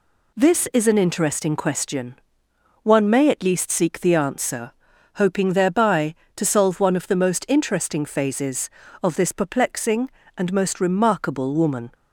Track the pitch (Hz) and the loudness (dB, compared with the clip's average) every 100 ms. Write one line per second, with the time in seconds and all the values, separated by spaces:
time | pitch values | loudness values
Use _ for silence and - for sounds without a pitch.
0 | _ _ _ - 294 349 - 247 220 214 | _ _ _ 2 4 4 2 2 4 4
1 | 175 170 156 - 160 151 156 139 - 139 | 2 2 -2 -2 -4 -2 -2 -4 -6 -6
2 | 123 127 _ _ _ _ _ _ 214 220 | -8 -16 _ _ _ _ _ _ 4 4
3 | 208 240 294 - 185 180 - - 165 - | 6 4 4 2 0 -2 -4 -2 -2 0
4 | 180 165 139 - - 123 117 _ _ _ | 0 2 0 -4 -8 -8 -12 _ _ _
5 | _ - 202 202 190 180 190 180 220 170 | _ -2 0 2 0 2 2 2 2 2
6 | 151 - _ - 208 214 190 175 190 180 | -2 -8 _ -6 0 2 2 2 0 0
7 | - 185 185 175 - 285 - 185 - 147 | -2 0 0 -2 0 -2 0 -4 -4 -6
8 | 147 - 139 - 139 127 - _ - - | -4 -4 -4 -4 -6 -6 -10 _ -20 -4
9 | 190 175 175 - 190 254 247 - - 220 | -4 0 -4 -2 -4 -2 -2 -2 -4 -2
10 | 254 _ _ - 180 196 190 - 180 190 | -4 _ _ -6 -2 0 -2 -2 -2 2
11 | 226 196 - 135 131 151 160 127 117 _ | 2 0 -4 -4 -2 0 0 -2 -10 _
12 | _ | _